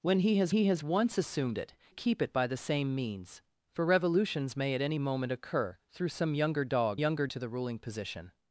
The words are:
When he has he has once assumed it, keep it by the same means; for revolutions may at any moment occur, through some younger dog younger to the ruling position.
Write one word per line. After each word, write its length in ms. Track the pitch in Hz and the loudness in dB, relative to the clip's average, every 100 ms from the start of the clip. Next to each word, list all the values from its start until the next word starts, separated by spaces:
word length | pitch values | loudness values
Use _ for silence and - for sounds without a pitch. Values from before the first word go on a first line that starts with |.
When 200 | 170 190 | 2 4
he 160 | 196 202 | 4 4
has 180 | 180 | 4
he 160 | 214 196 | 4 4
has 180 | 175 | 2
once 340 | 147 185 233 - | 0 0 2 0
assumed 400 | - - 127 101 | -2 -2 0 -2
it, 160 | - _ _ | -6 _ _
keep 300 | - 240 226 | -4 -2 0
it 120 | 131 | 0
by 160 | 131 123 | 0 0
the 80 | 127 | -2
same 400 | - 147 139 135 | -2 -2 0 -2
means; 460 | 120 98 92 - _ _ _ | -4 -6 -12 -20 _ _ _
for 140 | - 165 | -2 2
revolutions 680 | 185 175 170 214 151 135 139 | 4 4 2 2 -2 -2 -2
may 180 | 139 | -2
at 80 | 131 | 0
any 160 | 143 156 | 0 0
moment 340 | 139 131 127 | 0 -2 -2
occur, 460 | 127 - 151 101 - _ | -4 -2 -2 -2 -6 _
through 200 | - 180 | -6 -6
some 260 | - 160 | -2 -2
younger 300 | 147 151 147 | 2 0 0
dog 360 | 131 131 113 104 | 0 2 2 2
younger 300 | 151 156 139 | 0 0 -2
to 100 | 127 | -2
the 80 | 120 | -6
ruling 320 | 123 123 113 | -4 -4 -6
position. 540 | 120 107 98 90 87 _ _ | -6 -8 -8 -10 -14 _ _